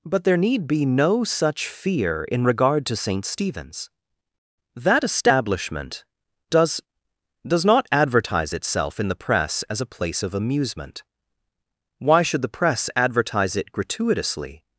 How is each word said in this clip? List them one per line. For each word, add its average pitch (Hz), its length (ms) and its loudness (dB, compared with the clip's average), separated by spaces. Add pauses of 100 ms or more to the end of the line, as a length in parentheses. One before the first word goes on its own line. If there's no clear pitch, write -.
But 180 180 -2
there 185 140 4
need 202 300 2
be 151 180 2
no 151 380 4
such - 440 -2
fear 92 560 -2
in 123 200 -2
regard 127 440 2
to 117 80 -2
Saint 98 300 -2
Stephen's. - 640 -8 (840)
That 170 280 2
establishment 98 1000 0 (440)
does 160 320 2 (680)
does 165 180 0
not 226 260 4
advertise 120 600 2
itself 80 480 -4
in 107 80 -2
the 90 80 -2
press 90 540 -2
as 110 100 -6
a 127 60 -4
place - 360 -6
of 95 120 -6
amusement. 110 680 -4 (960)
Why 156 240 4
should 156 200 0
the 123 120 -4
press 156 420 -2
advertise 113 600 0
it - 160 -4
gratuitously? 82 920 -4 (160)